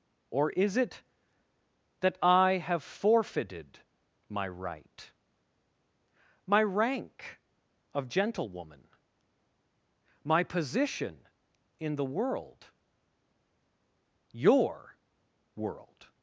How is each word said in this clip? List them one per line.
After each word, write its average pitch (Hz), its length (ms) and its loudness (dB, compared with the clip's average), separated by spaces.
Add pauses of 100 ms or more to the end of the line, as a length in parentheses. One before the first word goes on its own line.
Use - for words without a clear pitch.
(280)
Or 143 220 0
is 190 260 0
it 247 260 -2 (960)
that 185 200 0
I 185 360 6
have 170 260 -4
forfeited 123 960 0 (500)
my 101 180 -2
right, 87 640 -10 (1300)
my 208 180 4
rank 208 760 -4 (540)
of 135 140 -4
gentlewoman, 113 800 -4 (1400)
my 160 200 2
position 156 840 -4 (520)
in 151 160 -4
the 143 100 -2
world, 139 680 -6 (1600)
your 120 680 2 (560)
world?" - 560 -8 (120)